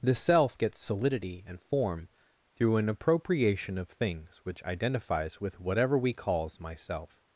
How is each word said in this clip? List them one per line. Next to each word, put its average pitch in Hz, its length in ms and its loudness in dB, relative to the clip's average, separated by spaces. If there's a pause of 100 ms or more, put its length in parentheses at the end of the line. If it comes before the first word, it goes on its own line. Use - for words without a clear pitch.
The 123 120 4
self 160 420 4
gets - 220 -2
solidity 98 680 -4
and 90 160 -14
form 92 460 -2 (480)
through 113 220 4
an 107 100 2
appropriation 110 880 0
of 90 120 -6
things 82 560 -6
which 90 200 -8
identifies 90 760 -4
with 98 180 -6
whatever 113 400 2
we 123 140 2
calls 82 480 -2
myself. 80 640 -10 (120)